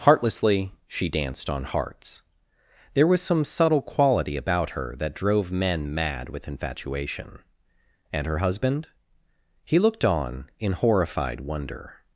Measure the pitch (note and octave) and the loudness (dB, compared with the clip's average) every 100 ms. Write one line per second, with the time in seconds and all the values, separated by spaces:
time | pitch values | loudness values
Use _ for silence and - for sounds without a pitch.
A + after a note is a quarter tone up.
0 | - D3+ A#2 - A2 G2 F#2+ - _ - | 6 6 4 2 2 2 0 -10 _ -4
1 | F2 D#2 C#2 C2 - C#2 C#2 E2 - - | -2 0 -2 -4 -4 -4 -2 -2 -4 -8
2 | - - _ _ _ _ _ _ _ - | -8 -8 _ _ _ _ _ _ _ 2
3 | D#3+ F3+ - E3 D3 - E3 D3+ - - | 4 4 4 2 2 2 4 4 0 2
4 | C#3 G#2 D#2 C#2+ C2 F2 D#2+ D2 B1+ - | 4 4 0 -4 0 0 0 -4 -8 -4
5 | D#2 D2 G2 G#2+ F2+ F#2 F#2+ E2+ D2 D2+ | -6 -2 2 2 0 0 0 0 -2 -2
6 | D#2+ C2 B1+ C#2+ - C#2+ D2 C2 C#2 C#2 | -2 -4 -8 -8 -8 -6 -6 -6 -6 -6
7 | C#2+ - - - _ _ _ _ _ _ | -6 -8 -12 -16 _ _ _ _ _ _
8 | _ D#2 D2 D#2 F#2 F#2+ C3 C#3+ D#3+ _ | _ -4 -2 0 0 0 -2 -2 -6 _
9 | _ _ _ _ _ _ - E3 G#3+ - | _ _ _ _ _ _ 0 2 2 2
10 | A#2 E2 B1+ B1+ C2 _ G#2 F2+ A#2 G2+ | 2 2 -2 -6 -12 _ -2 2 2 4
11 | E2+ - C2 A#1+ C#2 D2+ C2+ - - - | 2 -2 -4 -4 -6 -6 -6 -10 -12 -20
12 | _ | _